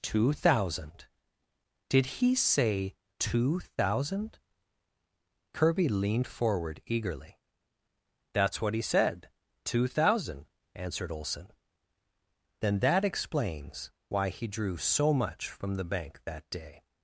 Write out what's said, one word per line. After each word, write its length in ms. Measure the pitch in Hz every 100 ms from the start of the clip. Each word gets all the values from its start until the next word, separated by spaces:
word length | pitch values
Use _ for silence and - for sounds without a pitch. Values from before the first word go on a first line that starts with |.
"Two 320 | - 107 120
thousand! 720 | 147 170 127 92 - 76 - - _ _ _ _ _ _ _ _
Did 160 | 135
he 300 | 131 - 247
say 600 | 254 - - 117 98 95 _ _ _
two 400 | - 117 127 175
thousand?" 800 | - - 98 110 143 190 220 - _ _ _ _ _ _ _ _ _ _ _
Kirby 360 | - 160 165 165
leaned 380 | 98 101 110 127
forward 540 | - 117 98 82 78
eagerly. 540 | - 117 104 71 76 - _ _ _ _ _ _ _ _ _
"That's 280 | 107 98 -
what 120 | 104
he 80 | 110
said. 480 | - 180 214 90 - _ _ _
Two 240 | - 120 123
thousand," 580 | - 165 226 117 69 73 _ _
answered 360 | - 90 - 82
Olson. 400 | 80 78 - 92 _ _ _ _ _ _ _ _ _ _ _
"Then 180 | 107 101
that 260 | 123 180
explains 880 | 196 - - 156 104 76 64 - - _ _
why 220 | 101 98
he 180 | - 113
drew 300 | 107 101 87
so 360 | - - 151
much 360 | 143 107 - -
from 260 | - 98
the 80 | 95
bank 380 | 87 92 78 -
that 240 | - 78 _
day." 340 | 82 76 73 _ _